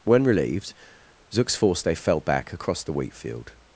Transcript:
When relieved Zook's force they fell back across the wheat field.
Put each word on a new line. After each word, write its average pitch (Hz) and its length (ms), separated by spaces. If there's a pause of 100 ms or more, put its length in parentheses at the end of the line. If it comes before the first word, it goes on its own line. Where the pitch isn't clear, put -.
When 123 200
relieved 90 500 (580)
Zook's 120 240
force 95 260
they 82 140
fell 80 260
back 71 320
across - 300
the - 100
wheat 69 200
field. 58 420 (200)